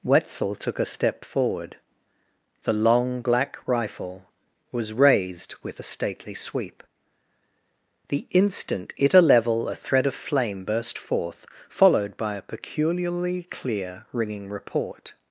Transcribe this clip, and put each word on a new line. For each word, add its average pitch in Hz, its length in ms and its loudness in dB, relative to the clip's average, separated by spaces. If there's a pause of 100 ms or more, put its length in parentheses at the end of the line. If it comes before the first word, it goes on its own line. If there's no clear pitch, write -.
Wetzel 127 520 0
took - 240 -6
a 113 60 2
step - 380 -2
forward; 95 520 -2 (880)
the 113 100 2
long, 120 480 2
black 123 460 0
rifle 104 640 -4 (400)
was 110 220 -4
raised 110 680 2
with - 180 -10
a - 40 -10
stately - 500 -6
sweep. - 480 -6 (1300)
The - 240 -2
instant 180 680 0
it 139 160 2
a 185 80 10
level 117 480 4
a 98 60 -4
thread 135 320 0
of 131 80 -2
flame 107 500 -2
burst 113 320 -2
forth, - 480 -4 (240)
followed 113 480 4
by 107 180 -4
a 98 60 -10
peculiarly 175 1080 -4
clear, 101 600 -6
ringing 107 380 -4
report. 101 640 -6 (160)